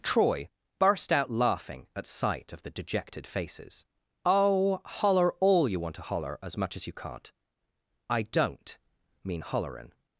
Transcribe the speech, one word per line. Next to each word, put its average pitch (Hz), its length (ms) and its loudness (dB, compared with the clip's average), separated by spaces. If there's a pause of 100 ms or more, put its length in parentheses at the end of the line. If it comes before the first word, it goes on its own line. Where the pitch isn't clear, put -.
Troy 98 460 2 (300)
burst 190 320 4
out 143 180 2
laughing 107 640 0
at 101 100 -8
sight - 480 -2
of - 80 -14
the - 80 -10
dejected - 580 -6
faces. - 560 -8 (420)
"Oh, 196 600 4
holler 190 480 2
all 185 340 6
you 92 120 0
want 82 160 -4
to 85 60 -12
holler 80 420 -4
as 95 160 -6
much 98 180 -4
as - 120 -6
you - 60 -10
can't - 380 -12 (800)
I 117 120 0
don't - 560 -2 (460)
mean 87 180 -4
hollerin'. 69 520 -6 (280)